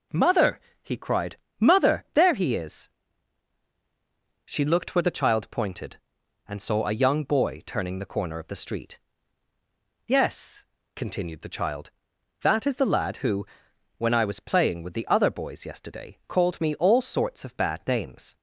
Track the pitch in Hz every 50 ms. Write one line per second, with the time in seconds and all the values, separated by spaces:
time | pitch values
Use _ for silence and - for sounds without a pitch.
0 | _ _ - 156 247 339 359 370 233 117 - - _ _ _ _ _ - 127 -
1 | - - 120 95 87 87 - _ _ _ _ _ 214 262 359 392 311 202 104 -
2 | - _ _ 285 349 370 285 190 190 135 117 90 80 78 - - - _ _ _
3 | _ _ _ _ _ _ _ _ _ _ _ _ _ _ _ _ _ _ _ _
4 | _ _ _ _ _ _ _ _ _ - - - 143 147 165 180 - - - 180
5 | 160 175 - - 147 123 113 110 107 _ - - 110 98 90 - 80 69 - _
6 | _ _ _ _ _ _ _ _ _ - 104 101 - - 107 107 - - 110 110
7 | 127 131 147 156 147 - 151 135 113 80 67 78 - - - 110 92 90 92 92
8 | 98 _ - 110 92 82 80 82 80 - 98 - - - 113 80 60 _ - _
9 | _ _ _ _ _ _ _ _ _ _ _ _ _ _ _ _ _ _ _ _
10 | _ - 247 277 220 - - - - - - - _ _ _ _ _ _ _ -
11 | 120 104 - - 90 85 82 80 - 92 - - 90 78 73 71 73 - _ _
12 | _ _ _ _ _ _ _ _ - 151 196 226 - 285 254 - 269 220 147 98
13 | 82 87 107 - - 123 101 98 107 - - _ _ _ _ _ _ _ _ _
14 | 117 117 120 117 113 101 101 - _ - - 185 160 104 85 85 82 90 85 113
15 | 104 - 175 220 220 143 - - 82 73 71 - - 80 - - - - - -
16 | 52 53 - _ _ - - 185 175 180 180 - 165 156 151 - 170 190 226 262
17 | 240 - - - 117 95 _ - - 123 - - 95 82 80 82 _ - 127 117
18 | 87 67 64 - - - - _